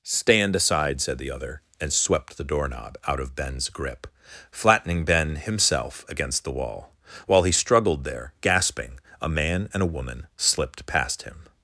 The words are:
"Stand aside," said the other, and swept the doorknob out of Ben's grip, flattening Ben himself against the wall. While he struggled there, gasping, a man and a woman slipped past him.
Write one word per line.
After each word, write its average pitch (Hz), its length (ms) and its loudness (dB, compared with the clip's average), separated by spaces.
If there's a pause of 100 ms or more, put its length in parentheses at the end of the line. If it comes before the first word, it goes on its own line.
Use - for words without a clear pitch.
"Stand 101 520 4
aside," 76 440 2
said 65 180 -4
the 65 140 -8
other, 65 300 -10 (180)
and 71 140 -4
swept - 440 0
the - 60 -8
doorknob 69 540 -6 (100)
out 71 120 -2
of 65 160 -8
Ben's 67 340 -6
grip, - 380 -8 (440)
flattening 87 540 4
Ben 78 300 2
himself 76 760 -2
against 67 340 -4
the 69 80 -6
wall. 58 440 -8 (320)
While 95 160 8
he 90 80 4
struggled 90 520 4
there, 64 380 -10
gasping, 64 580 0 (220)
a 80 80 -2
man 82 440 0
and 98 80 0
a 90 40 4
woman 64 500 -6
slipped - 500 -2
past - 380 -2
him. - 220 -16 (180)